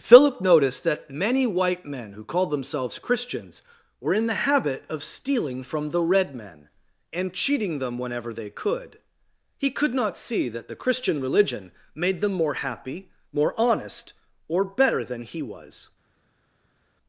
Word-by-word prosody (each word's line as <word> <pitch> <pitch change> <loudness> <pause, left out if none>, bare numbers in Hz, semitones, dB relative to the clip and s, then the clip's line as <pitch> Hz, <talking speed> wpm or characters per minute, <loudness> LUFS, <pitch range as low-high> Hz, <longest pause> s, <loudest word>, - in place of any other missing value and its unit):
Philip 250 -1 +10
noticed 145 -9 +5
that 150 - -1
many 225 - +1
white 180 -4 0
men 125 -8 -9
who 105 +1 -14
called 180 - 0
themselves 140 -2 -1
Christians 245 0 -3 0.4
were - - 0
in 220 +2 +2
the 225 +5 0
habit 150 - +1
of 155 -2 -4
stealing 155 - 0
from 150 +3 -4
the 175 - +1
red 185 -2 +2
men, 85 - -14 0.4
and 185 +2 -2
cheating 195 - +1
them 125 -2 -4
whenever 120 -2 -5
they 110 -2 -8
could. - - -4 0.6
He 275 -1 0
could 275 -1 0
not 245 -6 0
see 210 - +3
that 115 +1 -9
the - - -9
Christian 255 - 0
religion 130 - +1 0.2
made 180 +4 -1
them 205 -1 +1
more 160 -5 0
happy, 135 +7 -7 0.2
more 150 0 +1
honest, 230 +1 0 0.3
or 180 +5 +1
better 250 +8 +2
than 125 -1 -7
he 150 +6 -7
was. 110 - -8
170 Hz, 160 wpm, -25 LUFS, -, 0.6 s, Philip